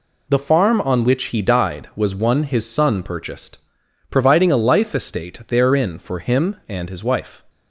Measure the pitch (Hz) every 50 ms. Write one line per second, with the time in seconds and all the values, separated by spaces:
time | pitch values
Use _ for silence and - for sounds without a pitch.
0 | _ _ _ _ _ _ 139 135 - - 156 165 196 220 233 214 - 135 127 123
1 | 113 120 110 - - - - 110 98 104 120 127 107 90 76 73 - - _ 107
2 | 107 101 95 95 107 117 127 143 156 139 139 117 - - - - 151 147 110 95
3 | 87 - 87 85 - - 73 - - - - _ _ _ _ _ _ _ _ _
4 | _ _ - 139 120 131 147 170 185 180 151 120 110 117 143 190 220 220 - 127
5 | - - - 90 82 90 - - - - 120 120 127 127 135 139 127 95 82 82
6 | - - 92 85 - - 120 135 160 190 208 - _ - 104 90 87 87 95 90
7 | 101 120 127 98 - - - - _ - _ _ _ _